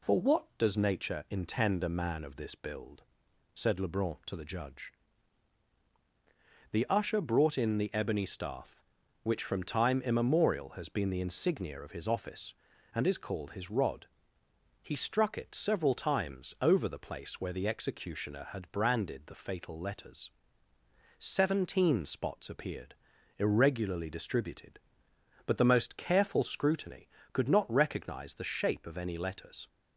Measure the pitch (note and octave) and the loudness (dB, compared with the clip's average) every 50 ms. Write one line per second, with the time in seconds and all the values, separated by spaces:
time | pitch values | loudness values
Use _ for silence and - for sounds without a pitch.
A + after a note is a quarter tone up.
0 | - - G3+ F#3+ F#3 C4 D4+ - - _ _ _ A#2 G#2+ F2 G#2 G#2 G2+ F#2+ - | 4 4 2 4 6 4 4 4 2 _ _ _ 2 2 4 4 2 2 2 0
1 | - - F#2 D2+ - _ G#2+ G2+ F2+ - - - A2+ G#2 G2 F2 F2 E2+ E2+ F2+ | -2 -6 -6 -6 -6 _ -4 -4 -4 -2 0 0 2 2 2 2 0 0 0 0
2 | F2 F2 E2 D#2 D2 C#2+ C#2 D2 D2+ - - _ - D2+ D2 C2+ B1 B1+ C#2+ - | -2 -2 -4 -4 -8 -10 -10 -10 -10 -10 -10 _ -8 -8 -8 -8 -10 -14 -18 -20
3 | _ _ _ _ _ _ _ _ _ _ _ - - A#2 G2 F2 F#2+ F2 D#2+ G2 | _ _ _ _ _ _ _ _ _ _ _ -2 -2 0 0 0 -2 -2 0 0
4 | G2 F2 D#2+ - _ - G2+ E2+ D2+ D2+ F#2+ F2 D2+ C#2 C#2 - - - _ _ | -2 -2 -4 -6 _ -10 -10 -10 -8 -8 -8 -8 -8 -10 -12 -14 -16 -16 _ _
5 | _ _ _ _ _ _ _ _ _ _ _ _ _ _ _ _ _ _ _ _ | _ _ _ _ _ _ _ _ _ _ _ _ _ _ _ _ _ _ _ _
6 | _ _ _ _ _ _ _ _ _ _ _ - - _ - A2 A#2 - F3 G#3 | _ _ _ _ _ _ _ _ _ _ _ -20 -12 _ 0 0 2 4 2 2
7 | G3+ - - G#3+ E3 A#2 A2+ C3 D3+ D#3 - C3+ A#2+ A2 G#2+ G#2 G#2 G#2 - G#2+ | 2 2 0 -2 0 2 4 4 4 4 4 2 2 2 2 0 0 0 0 0
8 | G#2+ G#2+ G#2 G#2 G2 - - - - D2 C2+ B1 B1 - - _ _ _ _ _ | 0 2 0 0 0 -4 -4 -6 -6 -6 -6 -8 -12 -16 -20 _ _ _ _ _
9 | _ _ _ _ _ A2 A2+ - - - G#2+ F#2+ F#2 - - A2 A#2 B2 C3 C3 | _ _ _ _ _ 0 0 0 0 -2 -2 -2 -2 0 2 2 4 4 4 2
10 | - B2+ A#2 A#2 A#2+ B2 D3 E3+ E3+ A#2 D#2+ C#2+ C#2 - - F#2+ E2+ - _ G2+ | 0 0 2 2 4 4 4 4 4 4 2 0 -4 -8 -8 -10 -10 -4 _ 0
11 | G2+ G2 F#2 F2+ F#2 F#2 - - - F3+ D#3 - F#2 D2+ C#2 C#2 D2 - - E2 | 0 2 0 0 -2 -2 -2 0 0 -2 -2 -2 -6 -6 -6 -10 -12 -10 -10 -6
12 | - G#2+ A#2 A2+ - - - - - - - _ _ _ _ _ _ _ - A2+ | -2 -2 -2 -2 -2 -12 -12 -10 -12 -12 -14 _ _ _ _ _ _ _ -2 0
13 | B2+ F3+ - - - - G2+ D#2+ D2 - - F#2+ F#2 F2+ G#2 B2 C3+ G2+ B1+ - | 2 2 0 0 -4 -4 -4 -4 -4 -8 -8 -10 -8 -4 0 0 0 0 0 -4
14 | - _ _ _ _ _ _ _ _ _ _ _ _ _ _ _ _ - D3+ - | -14 _ _ _ _ _ _ _ _ _ _ _ _ _ _ _ _ -6 -4 -4
15 | - - - - G#3+ G#3 - - C2+ _ - - - - A3+ F3+ E3 C#3 B2+ - | -4 -2 2 2 2 2 0 -10 -10 _ -8 -4 0 0 0 2 2 2 2 2
16 | - D3+ D3 A#2 F2 C#2+ C2+ B1+ - - - _ B2+ D3+ F#3 F3+ A#2+ F2+ C#2+ - | 0 0 0 0 0 -4 -8 -10 -12 -14 -4 _ 4 6 6 6 4 0 -4 -6
17 | - - E2+ C2+ C#2 - - - F#2 F2+ F2 F#2 F#2+ G#2 A2+ - - - - - | -8 -8 -8 -8 -8 -10 -6 -4 -4 -4 -2 0 0 -2 -2 -2 -4 -6 -4 -4
18 | - F#2 D#2 - - D2 C#2+ C#2+ C#2+ - - G2 F2 - - G2+ G#2+ A#2+ B2 A#2 | -8 -8 -6 -6 -8 -8 -8 -10 -10 -8 -8 -10 -10 -6 -2 0 2 2 2 2
19 | G2+ D#2+ C#2+ C2+ C#2+ - - - - - G2 F2 - - E2 D#2+ F2 G2 G#2 - | 0 -2 -6 -10 -12 -16 -18 -12 -6 -6 -6 -6 -6 -10 -8 -4 -4 -4 -6 -6
20 | - C2 A#1+ - - - _ _ _ _ _ _ _ _ _ _ _ _ _ _ | -12 -16 -14 -14 -14 -14 _ _ _ _ _ _ _ _ _ _ _ _ _ _
21 | _ _ _ _ - - - - F#3+ F3+ F#3+ G3+ F#3 - - F#3+ F#3 E3+ C3+ F#2+ | _ _ _ _ -4 0 4 4 4 4 4 2 2 2 4 4 6 6 4 4
22 | D2+ - - - - D#2+ - _ - - E2+ - - F#2 E2 C2 B1+ - - _ | 2 -4 -4 -4 -4 -4 -4 _ -12 -12 -10 -8 -6 -6 -6 -6 -10 -14 -20 _
23 | _ _ _ _ _ _ _ - G#2 G#2 G#2 A2 C3 C#3+ C3+ A2+ A2 F#2+ F#2 E2+ | _ _ _ _ _ _ _ 0 2 4 6 6 6 6 4 2 -2 -2 -2 -4
24 | E2 D#2 D2 E2 - - - A#2+ G#2 F2 - - - - - - _ _ _ _ | -4 -4 -6 -6 -6 0 0 0 0 0 -10 -10 -16 -18 -20 -20 _ _ _ _
25 | _ _ _ _ _ _ _ - _ - A#2+ - B2 B2 B2+ A#2+ - - - - | _ _ _ _ _ _ _ -10 _ -2 2 6 6 8 8 6 4 0 -8 -12
26 | - - F3 F#3+ G3+ - - - B2+ - - - - D3 D#3+ - - - C2+ - | -2 4 4 4 4 4 2 0 0 0 -2 0 2 0 0 0 -4 -12 -14 -16
27 | - _ _ - - _ _ - B2 A#2+ D#3+ G#3 G3+ - A2+ C3 D3+ - - F2 | -18 _ _ -20 -20 _ _ 0 2 4 4 4 4 4 2 2 2 2 0 -8
28 | - - C#2+ C2 C#2+ - - - A#2 - - - - F#3+ F2+ - - F2 D#2 F2+ | -6 -6 -8 -8 -8 -10 -8 -8 -6 -6 -2 0 0 0 0 -2 -6 -10 -8 -4
29 | F2+ F2+ E2+ E2 F2 F#2+ F#2+ - - - - - - _ _ _ _ _ _ | -4 -4 -4 -2 -2 -4 -4 -6 -14 -14 -14 -14 -14 _ _ _ _ _ _